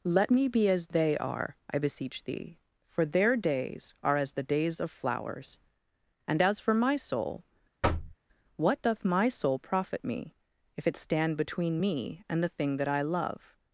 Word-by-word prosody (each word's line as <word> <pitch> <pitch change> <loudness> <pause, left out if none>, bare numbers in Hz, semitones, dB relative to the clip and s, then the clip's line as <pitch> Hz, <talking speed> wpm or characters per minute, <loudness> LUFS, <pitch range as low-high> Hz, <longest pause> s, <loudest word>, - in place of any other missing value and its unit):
Let 190 +6 +4
me 260 +2 +6
be 230 -5 +4
as 180 -3 +2
they 160 -3 +3
are, 145 - -4
I - - +1
beseech 140 -2 -4
thee, - - -8 0.3
for 165 - +1
their 190 - +5
days 150 - -2
are 145 - +3
as 140 -1 0
the 140 - -3
days 150 +4 0
of - - -2
flowers. - - -5 0.7
And 155 +3 +3
as 195 +3 +4
for 220 - +2
my 245 +5 +4
soul, 275 - -4 1.1
what 285 - +2
doth 225 -2 0
my 195 +3 +4
soul 140 - +1
profit 190 +7 -2
me, - - -5 0.4
if - - -9
it - - +3
stand 160 -1 0
between 165 +2 -1
me 190 0 -2
and 165 +1 0
the 175 - +1
thing 140 -4 -1
that 140 0 -1
I 145 0 +2
love? 165 +4 -3
170 Hz, 175 wpm, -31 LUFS, 145-200 Hz, 1.1 s, me